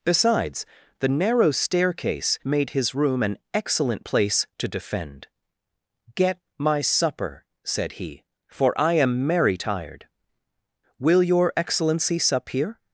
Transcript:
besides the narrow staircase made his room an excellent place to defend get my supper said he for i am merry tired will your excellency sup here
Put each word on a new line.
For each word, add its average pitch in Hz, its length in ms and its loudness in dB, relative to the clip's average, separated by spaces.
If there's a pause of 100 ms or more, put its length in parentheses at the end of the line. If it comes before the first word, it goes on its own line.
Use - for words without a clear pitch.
besides 170 600 0 (340)
the 135 100 0
narrow 185 420 4
staircase 170 920 -2
made 143 280 0
his 131 240 -2
room 135 280 2
an 104 140 0 (160)
excellent 139 520 -2
place 104 440 0 (120)
to 117 100 -4
defend 82 580 -8 (880)
get 185 240 0 (180)
my 147 240 0
supper 104 640 -4 (200)
said - 280 -4
he 78 300 -10 (240)
for - 320 2
i 160 140 2
am 131 340 2
merry 147 300 2
tired 85 520 -6 (920)
will 170 240 4
your 175 340 2
excellency 165 600 -2
sup - 300 -2
here 165 300 -2 (160)